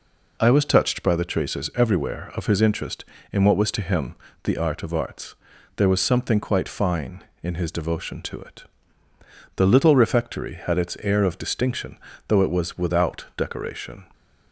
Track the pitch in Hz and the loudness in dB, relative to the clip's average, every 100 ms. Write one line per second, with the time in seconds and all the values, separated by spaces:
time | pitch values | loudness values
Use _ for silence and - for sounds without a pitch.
0 | _ _ _ _ 117 135 - 110 - - | _ _ _ _ 4 4 4 4 4 -2
1 | 95 85 85 85 71 - 73 - 117 92 | 0 0 0 -2 -2 -4 -6 0 2 2
2 | 65 60 92 - - 98 110 104 67 - | 0 -6 -8 -6 0 2 2 2 -6 -10
3 | - - _ 101 98 92 104 - 87 90 | -16 -20 _ 2 4 4 0 -2 -2 -2
4 | 65 - - _ - - 82 78 82 82 | -2 -12 -20 _ -4 -2 -2 -4 -4 -4
5 | - - - - _ - _ - 98 92 | -4 -10 -18 -18 _ -20 _ 0 2 2
6 | - 123 - 107 - 98 - - 95 85 | 2 0 2 0 2 -2 -2 -2 0 0
7 | 69 92 - _ 85 82 82 - 80 82 | -4 -12 -20 _ -6 -4 -4 -4 -2 -4
8 | - 76 - - - - - _ _ _ | -6 -10 -10 -12 -14 -20 -20 _ _ _
9 | _ _ - - - - 95 123 165 139 | _ _ -20 -20 -14 2 6 6 6 4
10 | 110 123 - - 57 87 - 87 87 - | 4 2 -2 -8 -8 -8 -2 -2 -2 -4
11 | 104 104 95 87 - - 127 - 65 - | -2 2 0 -2 -8 -2 -2 -2 -10 -16
12 | - - - 101 85 87 80 - 87 85 | -20 -20 0 2 4 0 -2 -4 0 2
13 | 87 - - - 73 - 50 - - 58 | 0 -4 -16 -6 -6 -4 -8 -8 -14 -16
14 | 98 _ _ _ _ | -20 _ _ _ _